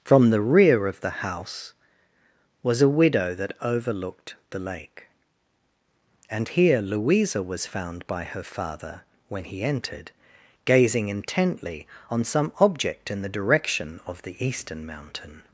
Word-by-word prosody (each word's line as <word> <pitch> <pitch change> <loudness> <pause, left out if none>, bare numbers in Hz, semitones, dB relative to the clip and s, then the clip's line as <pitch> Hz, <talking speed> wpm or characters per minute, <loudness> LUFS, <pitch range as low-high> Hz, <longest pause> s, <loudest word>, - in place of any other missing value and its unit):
From 135 -4 +7
the 110 -2 +3
rear 130 - +6
of 95 - -6
the - - -3
house - - -8 0.9
was 120 +1 +1
a 140 - +8
widow 145 - +3
that 100 +2 -6
overlooked 120 -6 -5
the 95 - -8
lake; 90 -6 -11 1.2
and 110 +1 -4
here 175 -9 +4
Louisa 105 - +1
was 90 -2 -5
found 90 -3 -9
by - - -5
her - - -9
father, - - -9 0.3
when 95 -4 -8
he 95 +3 -10
entered, 140 -4 -5 0.5
gazing 125 -4 +4
intently 100 - -3 0.2
on 115 0 -1
some 150 +5 0
object 195 -9 +2
in 100 -1 -6
the 100 - -6
direction 95 -4 0
of 90 0 -11
the 95 +6 -9
eastern 80 -11 -6
mountain. 75 -2 -14
105 Hz, 140 wpm, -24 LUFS, 95-130 Hz, 1.2 s, a